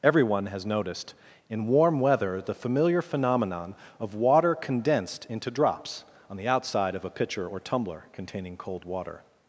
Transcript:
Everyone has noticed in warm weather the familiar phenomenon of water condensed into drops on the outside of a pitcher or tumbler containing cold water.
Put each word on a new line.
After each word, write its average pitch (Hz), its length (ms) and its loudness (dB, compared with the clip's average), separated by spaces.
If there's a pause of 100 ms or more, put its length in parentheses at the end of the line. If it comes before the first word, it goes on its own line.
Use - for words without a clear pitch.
Everyone 117 440 4
has 95 180 -6
noticed 104 480 -4 (360)
in 110 160 -4
warm 147 340 4
weather 101 400 2
the 98 140 -6
familiar 160 480 2
phenomenon 110 760 -2 (220)
of 104 160 -8
water 147 400 4
condensed 123 720 0
into 113 220 -6
drops 120 540 -2 (260)
on 98 80 -10
the 101 100 -4
outside 110 460 0
of 92 100 -6
a 92 60 -6
pitcher 101 380 -4
or 92 160 -8
tumbler 95 500 -4
containing 90 460 -10
cold 92 260 -8
water. 87 400 -8 (260)